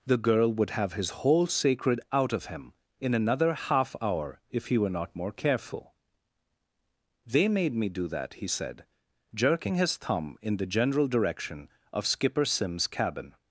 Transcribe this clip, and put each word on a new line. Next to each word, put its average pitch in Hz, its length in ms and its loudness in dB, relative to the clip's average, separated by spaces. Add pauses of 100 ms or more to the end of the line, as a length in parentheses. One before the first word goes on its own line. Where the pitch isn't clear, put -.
The 127 120 4
girl 113 340 4
would 110 200 2
have 101 220 -2
his 95 160 -2 (120)
whole 165 260 4
sacred 131 540 2 (100)
out 135 220 0
of 104 120 -4
him 73 280 -12 (260)
in 127 140 -2
another 131 400 2
half - 480 0
hour 80 480 -2
if - 180 -4
he 123 100 2
were 104 120 4
not 87 260 -4
more 90 160 -4
careful. - 640 -2 (1300)
"They 139 220 4
made 185 260 2
me 113 160 0
do 90 180 -4
that," 76 280 -6
he 98 120 -8
said, 62 380 -6 (480)
jerking 156 420 2
his 180 220 0
thumb 78 440 -2
in 107 160 0
the 95 80 -2
general 131 420 2
direction 85 600 -2 (240)
of 101 140 -2
Skipper 135 380 0
Simms' 87 420 -2
cabin. 76 480 -4 (160)